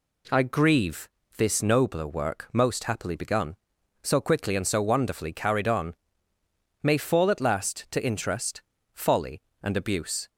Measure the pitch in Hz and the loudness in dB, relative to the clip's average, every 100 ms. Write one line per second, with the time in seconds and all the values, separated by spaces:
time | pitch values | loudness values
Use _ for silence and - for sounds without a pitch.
0 | _ _ - 135 131 - 156 151 90 76 | _ _ 0 0 2 2 4 4 2 -4
1 | - _ _ - 110 - 107 117 123 82 | -14 _ _ -2 0 2 4 4 4 -2
2 | 78 78 76 - - 113 123 - - 110 | -4 -2 -4 -6 -2 2 2 0 -4 -4
3 | 90 82 85 107 76 85 _ _ _ _ | -4 -6 -2 -2 -2 -8 _ _ _ _
4 | - 143 - 160 - 98 92 110 104 127 | 0 0 2 0 2 -2 0 0 2 2
5 | 113 82 80 - 104 107 101 110 82 - | 0 -2 -8 -4 0 0 0 0 -2 -10
6 | _ _ _ _ _ _ _ _ 143 151 | _ _ _ _ _ _ _ _ 0 0
7 | - 170 185 208 127 98 - - - 139 | 2 2 4 2 0 0 -2 -8 -6 -4
8 | 127 107 - 101 - - _ _ _ - | -2 -2 -2 -2 -4 -8 _ _ _ -4
9 | - 117 67 73 _ _ 101 98 101 92 | 2 2 0 -12 _ _ -4 -2 -2 -4
10 | 78 - - | -4 -8 -8